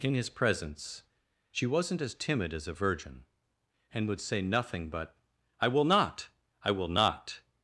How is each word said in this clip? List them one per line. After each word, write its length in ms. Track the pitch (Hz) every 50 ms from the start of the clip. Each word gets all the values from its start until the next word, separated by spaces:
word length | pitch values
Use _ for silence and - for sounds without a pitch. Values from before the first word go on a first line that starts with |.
| -
In 120 | 135 139
his 140 | 127 117 -
presence, 720 | - - 131 113 95 - 85 78 76 - - - - - - _ _ _ _ _ _ _ _ _
she 160 | - - 127
wasn't 340 | 120 135 170 175 - 185 165
as 140 | 147 113 -
timid 380 | _ - - 156 120 92 80 80
as 140 | 80 78
a 60 | 87
virgin, 540 | 78 - 98 98 90 73 - 73 65 64 - _ _ _ _ _ _ _ _ _ _ _ _ _ -
and 140 | 117 107
would 140 | 104 101 90
say 200 | - - 120 101
nothing 480 | 95 92 104 120 120 - - 87 82 80
but 260 | 87 82 80 - _ _ _ _ _ _ _ _ _ _
"I 80 | 107
will 160 | 123 127 147 147
not! 460 | 156 190 208 170 85 - - - - _ _ _ _ _ _ -
I 80 | 104
will 160 | 104 95 90
not!" 540 | 85 87 98 110 95 - - - - - - _ _ _ _